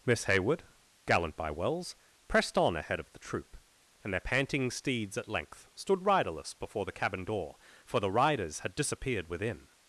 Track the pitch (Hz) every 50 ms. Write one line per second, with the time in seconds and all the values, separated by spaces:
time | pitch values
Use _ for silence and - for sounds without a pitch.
0 | _ 127 117 110 - - 98 95 92 117 160 - - - - _ _ _ _ _
1 | _ - 117 92 85 80 - - 80 78 76 76 90 117 156 175 175 - - _
2 | _ _ _ _ _ - - 220 202 - - 196 165 123 85 76 76 - 95 82
3 | 73 _ - - - - - 90 - _ - - _ _ _ _ _ _ _ _
4 | - 104 92 90 - - 123 131 139 - - 143 131 123 - - - 143 127 117
5 | 107 98 - 120 107 - 107 90 73 - - - - - _ - - - 196 185
6 | 180 208 196 180 131 95 80 73 - - - _ 98 - - 107 95 90 - -
7 | 123 110 95 92 92 95 110 101 82 71 - _ - - - - - - - 123
8 | 101 98 95 113 135 156 151 120 92 78 73 - - 104 - - 143 - - -
9 | - 135 123 98 85 80 87 82 101 - 82 71 71 _ _ _ _